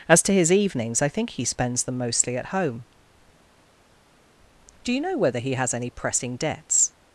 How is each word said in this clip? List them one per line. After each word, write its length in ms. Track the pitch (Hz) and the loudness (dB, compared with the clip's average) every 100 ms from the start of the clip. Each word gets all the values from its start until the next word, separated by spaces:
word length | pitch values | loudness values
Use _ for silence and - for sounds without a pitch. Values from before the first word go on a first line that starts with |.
| - | 6
As 120 | 170 | 4
to 100 | - | 6
his 180 | 196 160 | 2 4
evenings, 500 | 190 202 135 113 117 | 4 2 -2 -2 0
I 80 | 143 | 0
think 220 | - 240 | -2 -6
he 140 | - | -4
spends 380 | 120 - 123 123 | -6 -2 -2 -2
them 140 | - 127 | -4 -4
mostly 400 | 120 117 - 123 | -2 0 0 -2
at 100 | - | -4
home." 380 | 190 165 117 - _ _ _ _ _ _ _ _ _ _ _ _ _ _ _ _ _ - _ | -2 -2 -4 -14 _ _ _ _ _ _ _ _ _ _ _ _ _ _ _ _ _ -20 _
"Do 80 | - | -4
you 80 | 247 | -2
know 180 | 349 349 | -2 0
whether 220 | 156 120 | 0 0
he 140 | 127 | -4
has 200 | 127 127 | -2 -2
any 160 | 120 123 | -4 -6
pressing 460 | - 123 - 123 123 | -6 -4 -2 -4 -4
debts?" 560 | 156 - - - - _ _ | -4 -4 0 2 2 _ _